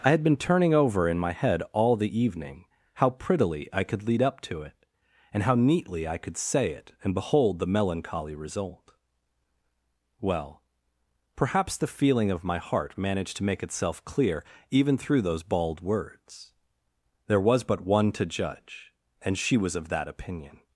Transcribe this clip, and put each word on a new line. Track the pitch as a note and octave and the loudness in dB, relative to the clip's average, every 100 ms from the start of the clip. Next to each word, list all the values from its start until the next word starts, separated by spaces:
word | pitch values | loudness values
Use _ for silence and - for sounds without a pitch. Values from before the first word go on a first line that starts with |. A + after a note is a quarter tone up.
I | C3+ | 6
had | D#3+ | 4
been | D#3 C#3+ | 4 2
turning | - F3+ F3 | 4 4 6
over | D3+ C#3 G2+ E2+ | 4 4 2 2
in | E2+ | 2
my | F2 | -2
head | F2 B2+ E2+ - | 0 0 0 -2
all | G#2+ A#2 | 2 2
the | A2+ G#2+ A2 | 2 0 0
evening | A#2+ E2+ C#2+ - - _ _ | 0 -2 -12 -14 -20 _ _
how | - C3 | 0 0
prettily | B2+ - F#3 F#2+ D2+ - | 0 -2 2 2 0 -4
I | F#2+ | -4
could | F#2+ G2+ | -2 -4
lead | G#2+ A#2 | 0 2
up | C3 - | 2 0
to | - E2 | -10 -10
it, | D2+ _ _ _ _ _ _ | -10 _ _ _ _ _ _
and | G#2 | -2
how | G2+ | 2
neatly | B2 B2 E3+ - F2 D#2+ | 4 6 4 0 -6 -4
I | E2 | -4
could | - E2 | -6 -8
say | - D3 G2+ | -2 0 0
it | D2 - _ | -4 -14 _
and | F#2+ | -2
behold | F#2+ - D3+ A#2 F2 | -2 2 4 4 0
the | F2 | 0
melancholy | G#2 G2 E2 - E2+ D#2 | 2 2 -2 -6 -8 -6
result! | D2+ D2+ G2+ F#2+ F2+ _ _ _ _ _ _ _ _ _ _ _ _ _ _ | -10 -8 -6 -8 -12 _ _ _ _ _ _ _ _ _ _ _ _ _ _
Well, | G2 E2+ C#2+ D2+ _ _ _ _ _ _ _ | -2 -2 -4 -16 _ _ _ _ _ _ _
perhaps | - C3+ F#3+ F#3 - | -2 0 0 -2 -4
the | D#3 | -6
feeling | - C#3 B2 G2+ | 0 2 4 2
of | F2 | 0
my | F2+ E2+ | -2 -4
heart | - G#2+ D2 - | -2 -2 -2 -4
managed | G2 G2 F#2 - | -2 -2 -4 -4
to | |
make | G2+ F#2+ | -2 -2
itself | - - F2+ D#2+ | -6 -4 -4 -4
clear | - - A#2 D2+ - - _ | -6 0 0 -2 -8 -20 _
even | C3 C#3 C3+ | 2 2 0
through | - C#3+ | 2 0
those | F2+ D#2+ | 2 -2
bald | - F#2 E2 D#2+ | -2 -2 0 -4
words. | F2+ G#2+ - - _ - - _ _ _ _ _ _ _ - | -4 -4 -4 -14 _ -20 -20 _ _ _ _ _ _ _ 0
There | G#2 | 2
was | G2 B2 | 4 2
but | A2+ G2+ | 0 -4
one | F2+ G#2 G#2 | 2 2 2
to | - | 0
judge, | F2+ - E2+ - - - - _ _ _ | -6 -4 -6 -8 -18 -20 -20 _ _ _
and | G2 F#2+ | -6 -4
she | - | 0
was | B2 F#2 | 2 2
of | E2+ D#2+ | -2 -4
that | E2 D2 | -4 -4
opinion. | - - E2+ C#2 - _ | -10 -10 -10 -12 -20 _